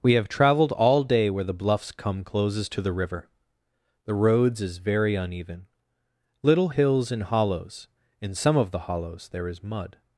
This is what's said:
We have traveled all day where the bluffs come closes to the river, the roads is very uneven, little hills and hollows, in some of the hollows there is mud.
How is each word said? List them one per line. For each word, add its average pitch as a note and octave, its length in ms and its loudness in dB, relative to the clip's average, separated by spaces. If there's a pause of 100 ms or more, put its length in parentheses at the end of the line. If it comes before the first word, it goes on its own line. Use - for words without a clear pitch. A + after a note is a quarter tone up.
We B2 100 6
have A2+ 140 2
traveled C#3+ 440 2
all C3 320 4
day A#2 260 2
where G2 140 -2
the F#2 100 -4
bluffs G2+ 380 -2
come G2 320 -6
closes G#2 460 -2
to - 120 -6
the F#2+ 100 -2
river, F2 380 -6 (760)
the A2 80 -4
roads A2 480 2
is F2 180 -6
very G#2 360 0
uneven, F2+ 520 -8 (760)
little E3 260 4
hills C3+ 440 2
and A2 140 -4
hollows, G#2 640 -2 (320)
in G2 140 -8
some D3+ 220 2
of G#2+ 140 2
the F2+ 100 -6
hollows E2+ 480 -8
there F2 200 -8
is F2 140 -10
mud. G2 360 -10 (180)